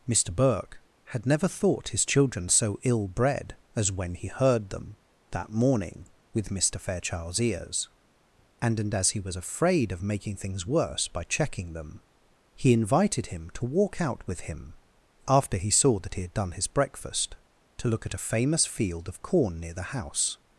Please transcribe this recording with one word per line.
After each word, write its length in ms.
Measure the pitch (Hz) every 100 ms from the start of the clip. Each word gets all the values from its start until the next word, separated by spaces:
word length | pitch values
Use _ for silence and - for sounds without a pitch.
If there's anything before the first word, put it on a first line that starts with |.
| -
Mister 240 | 113 -
Burke 500 | 90 131 95 - - _ _
had 200 | - 120
never 220 | 104 147 185
thought 420 | - 196 131 -
his 160 | 107
children 440 | - 139 135 98 87
so 300 | - 110 101
ill 240 | 127 117 101
bred 480 | 92 131 135 - - _
as 160 | - 101
when 240 | 95 90
he 120 | 87 92
heard 420 | - 135 120 98
them, 280 | 82 - 107 _ _ _
that 200 | 90 87
morning, 580 | 107 127 123 85 - 90 - _
with 180 | 113 98
Mister 280 | 98 - -
Fairchild's 600 | - 90 - 90 85 90
ears; 480 | 117 95 - - - _ _ _ _ _ _ _
and 180 | 120 110
and 160 | 104
as 160 | 104 92
he 80 | 110
was 160 | 95
afraid 560 | 90 - - 170 180 107
of 100 | 90
making 360 | 101 104 - 95
things 280 | 98 95
worse 420 | 85 156 110 - -
by 160 | 87
checking 500 | 87 - 143 - 87
them, 280 | 80 78 - _ _ _ _ _
he 180 | - 131
invited 540 | 117 107 143 208 - -
him 240 | 87 82
to 140 | -
walk 360 | 120 156 202 -
out 240 | 160 104
with 160 | - 90
him, 360 | - 80 71 - _ _ _ _ -
after 300 | 135 - 95
he 120 | 104
saw 300 | - 143 101
that 160 | 92
he 80 | -
had 100 | 90
done 200 | - 95
his 140 | - -
breakfast, 680 | - 135 - - - - - _ _ _ -
to 100 | 120
look 200 | 110 -
at 80 |
a 140 | - -
famous 360 | 113 131 160
field 420 | - - 101 85 85
of 160 | -
corn 380 | - 180 110 82
near 140 | 82
the 180 | 87 90
house. 460 | 135 76 - - - _